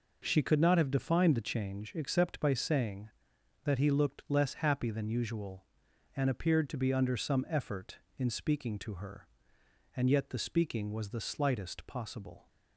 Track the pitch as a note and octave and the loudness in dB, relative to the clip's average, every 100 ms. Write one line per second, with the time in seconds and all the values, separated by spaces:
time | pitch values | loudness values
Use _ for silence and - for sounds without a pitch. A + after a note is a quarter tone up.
0 | _ _ - D#3 C3+ D3 E3+ F3+ C#3 C3 | _ _ 0 2 4 4 6 4 2 0
1 | - E3+ F3+ A#2+ - A#2 G2+ G2 G#2+ E3 | 2 4 4 4 0 -4 -4 -6 -6 -6
2 | C#3 - F3 - D3 C3 - D3 A2+ G2 | -2 0 0 0 0 0 0 0 0 -6
3 | G#2+ _ _ _ _ _ - B2+ C#3+ C#3 | -12 _ _ _ _ _ -2 2 2 4
4 | D3 - - C#3+ C#3 - D#3 C#3+ A#2 G#2+ | 2 -2 -2 0 0 0 0 0 -2 -2
5 | G#2+ A#2 A2+ A2 G2+ F#2+ _ _ _ _ | -2 -2 -2 -4 -6 -10 _ _ _ _
6 | _ - C3+ B2+ E3 D#3+ D3+ C3+ C3 C3 | _ -2 -2 0 2 2 0 0 0 2
7 | B2+ B2 - C3+ - D#3 - G2 - - | 2 0 0 0 0 -4 -2 -8 -8 -18
8 | _ - B2+ - - D3 A#2 G#2 - F#2 | _ -2 -2 0 -2 0 -2 -4 -6 -8
9 | F#2+ - - _ _ _ _ _ _ - | -8 -12 -20 _ _ _ _ _ _ 0
10 | B2+ C#3 - A#2 - E3+ E3 A2+ G#2 A2 | 4 4 2 -6 0 0 2 -2 -4 -4
11 | G2+ A2+ - - C#3+ A2+ F#2 - - B2+ | -4 -6 -6 0 0 0 -4 -10 -8 -8
12 | A2 A2+ G2 - _ _ _ | -6 -8 -10 -16 _ _ _